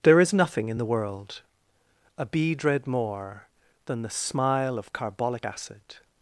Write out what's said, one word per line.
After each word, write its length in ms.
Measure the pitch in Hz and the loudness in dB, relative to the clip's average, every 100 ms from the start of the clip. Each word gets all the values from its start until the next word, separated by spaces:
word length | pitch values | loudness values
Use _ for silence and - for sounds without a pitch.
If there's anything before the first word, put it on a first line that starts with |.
There 160 | 160 165 | 10 8
is 140 | 180 | 8
nothing 360 | 196 170 - 110 | 4 2 0 -4
in 100 | 113 | -4
the 80 | 113 | 0
world 560 | 117 104 98 104 - _ _ _ _ _ _ _ - | 0 -2 -6 -12 -18 _ _ _ _ _ _ _ -10
a 60 | |
bee 300 | 127 160 160 | -4 0 0
dread 320 | 156 151 143 131 | 0 0 0 0
more 580 | 127 113 101 98 104 - _ _ _ - | -2 -2 -4 -10 -14 -20 _ _ _ -8
than 160 | 120 | -6
the 80 | 113 | -6
smile 680 | - - 139 131 135 131 117 | -6 -4 0 0 0 -2 -4
of 160 | - | -8
carbolic 520 | - 110 98 120 123 | -8 -8 -4 -4 -4
acid. 380 | 104 - - 104 - - _ _ | -8 -10 -14 -18 -20 -20 _ _